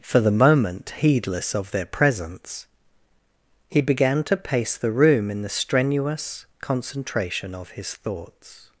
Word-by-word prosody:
For 125 Hz, -, +3 dB
the 110 Hz, -2 st, +3 dB
moment, 115 Hz, -5 st, +4 dB
heedless 120 Hz, -, +1 dB
of 100 Hz, -2 st, -4 dB
their 95 Hz, -3 st, -2 dB
presence, 90 Hz, -, -1 dB, 1.0 s
he 150 Hz, -, +3 dB
began 140 Hz, +1 st, +2 dB
to 200 Hz, -, +2 dB
pace 125 Hz, -, -2 dB
the 115 Hz, -, -2 dB
room 130 Hz, -5 st, +4 dB
in 105 Hz, 0 st, -6 dB
the 100 Hz, -, -7 dB
strenuous 140 Hz, +6 st, -1 dB
concentration 120 Hz, -8 st, -4 dB
of 90 Hz, -1 st, -13 dB
his -, -, -8 dB
thoughts. -, -, -12 dB
125 Hz, 135 wpm, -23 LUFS, 100-140 Hz, 1.0 s, moment